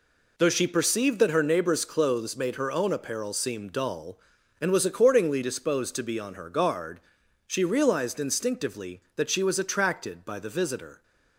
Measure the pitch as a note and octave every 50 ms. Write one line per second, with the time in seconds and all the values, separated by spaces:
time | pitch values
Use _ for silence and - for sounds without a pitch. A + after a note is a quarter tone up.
0 | _ _ _ _ _ _ _ _ E3+ E3+ - - F3+ E3+ F3 E3+ D#3 - - G#3+
1 | B3+ C#4+ A#3+ F#3+ A#3 F3 D3+ D#3+ D3+ D3 D#3+ F3+ F3+ F3+ D#3+ C#3+ - - - D#3
2 | D#3 C#3 B2 A#2 A2+ A2+ - C3+ C3 B2+ A#2 B2 C3+ C3+ C3+ D#3+ G3+ G3+ D#3+ B2
3 | - - A2+ A2 G#2+ G#2 G#2 - - C3 A#2+ G#2+ G2+ G2 - C3 C3+ B2 F#2 D#2+
4 | D#2 F2 F#2 _ _ _ _ _ _ _ _ _ D3+ F3+ F#3+ F#3 F3+ F3+ - -
5 | A3 C4 C4+ A#3+ F3+ D3+ C#3+ C3+ A#2+ B2+ B2 - - D#3+ C#3+ C3+ A#2+ - - C3+
6 | A#2 A2+ A#2 A2 G#2 G2+ F#2 F2+ E2 E2+ F2+ C#3+ F3+ E3+ A#2 F2+ E2 D#2+ E2+ -
7 | _ _ _ _ _ _ _ _ _ - - F#3 F#3 E3 G#3 C#4+ D4+ C4 F#3+ D3
8 | B2+ A#2 - - C#3+ C3+ - - - B3 B3+ B3 - B2 - G#2+ F#2+ F2+ F2+ F#2+
9 | _ _ _ - D#3 - - F#3 F#3+ F#3+ F3 F#3 F#3 F#3 - G3+ G3 F#3 E3+ -
10 | - C#3 F2 F2 - - G#2 G2+ F#2 A2 A2 E3+ F#3 D3 C3 G#2+ E2+ D2+ - _
11 | _ _ _ _ _ _ _